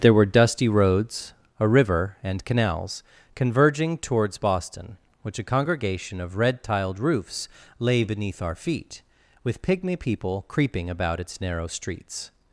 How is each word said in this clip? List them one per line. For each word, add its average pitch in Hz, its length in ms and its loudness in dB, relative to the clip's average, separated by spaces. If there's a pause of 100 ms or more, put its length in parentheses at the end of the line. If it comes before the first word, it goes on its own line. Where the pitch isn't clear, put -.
There 117 140 8
were 107 100 8
dusty 117 420 4
roads, 101 680 2 (240)
a 110 80 2
river, 98 560 4
and 95 200 -4
canals, 92 600 -2 (320)
converging 147 640 2
towards 107 400 -2
Boston, 92 580 -4 (280)
which 107 160 -8
a 110 40 -8
congregation 127 760 -4
of 90 160 -8
red 123 260 0
tiled 98 380 -4
roofs 131 480 -4 (300)
lay 120 260 2
beneath 101 360 -6
our 85 140 -4
feet, - 460 -8 (420)
with 117 180 -4
pygmy 185 380 -2
people 98 480 -4
creeping 98 420 -2
about 85 300 -2
its - 220 -10
narrow 85 260 -4
streets. - 640 -10 (220)